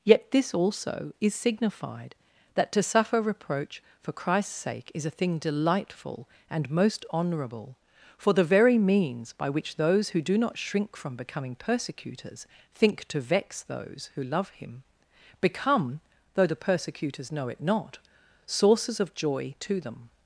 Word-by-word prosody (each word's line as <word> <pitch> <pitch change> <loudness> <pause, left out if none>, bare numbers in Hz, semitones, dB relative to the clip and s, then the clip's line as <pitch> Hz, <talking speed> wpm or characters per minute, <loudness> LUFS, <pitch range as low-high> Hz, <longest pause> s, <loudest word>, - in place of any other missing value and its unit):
Yet 225 0 +7
this 270 -1 +3
also 185 +4 -1
is 210 -1 +2
signified, 215 - -3 0.4
that - - +2
to 205 - +4
suffer 225 +3 +3
reproach 175 -10 -4 0.2
for 155 - -7
Christ's 185 +5 -1
sake 125 - -8
is 160 -2 -6
a 160 - -2
thing 175 0 -1
delightful 160 +5 -2 0.2
and 150 -4 -4
most 195 +7 +2
honourable; 140 -8 -4 0.4
for 205 - +3
the 195 -1 +6
very 220 +8 +7
means 185 - +2
by - - -4
which 155 +2 -4
those 185 +6 +3
who 170 - 0
do 185 +6 +1
not 230 0 0
shrink 205 +1 -2
from 145 -5 -9
becoming 125 +1 -8
persecutors 235 - -5 0.3
think 215 -3 +3
to 150 - -3
vex 175 +10 -1
those 140 -1 -10
who 140 - -4
love 165 +9 -2
Him, 125 +3 -16 0.6
become 185 - +1 0.3
(though 190 -1 +5
the 160 - -2
persecutors 155 -7 -3
know 145 -4 -4
it - - -9
not) 210 +8 -1 0.5
sources 220 +2 +4
of 195 -6 -1
joy 140 -3 -3
to 200 -2 -2
them. 120 -6 -13
175 Hz, 155 wpm, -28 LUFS, 145-205 Hz, 0.6 s, Yet